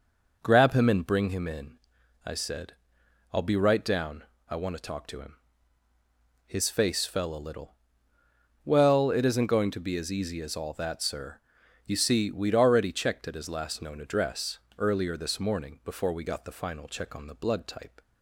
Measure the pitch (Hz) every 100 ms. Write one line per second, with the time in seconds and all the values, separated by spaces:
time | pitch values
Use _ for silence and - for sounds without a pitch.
0 | _ _ _ _ - 117 131 131 120 98
1 | 85 98 98 95 85 78 71 - _ _
2 | _ _ - - - 76 87 _ _ _
3 | _ _ _ - 87 101 104 107 - 92
4 | 78 78 - _ _ 85 92 82 - 73
5 | - 69 69 _ _ _ _ _ _ _
6 | _ _ _ _ _ 98 - - 101 -
7 | - 98 87 78 76 69 71 _ _ _
8 | _ _ _ _ _ _ - 147 143 139
9 | 139 113 127 120 117 113 101 95 87 87
10 | 82 98 87 85 78 82 78 76 82 78
11 | - 71 69 - _ _ _ _ - 101
12 | - 120 101 92 104 110 123 120 101 -
13 | 127 - - 78 76 82 78 - 78 73
14 | 73 104 76 - - - _ - 104 98
15 | 90 80 78 - 98 101 69 - - -
16 | 92 85 82 76 - - 92 76 73 -
17 | 87 73 73 76 113 104 - - - -
18 | _ _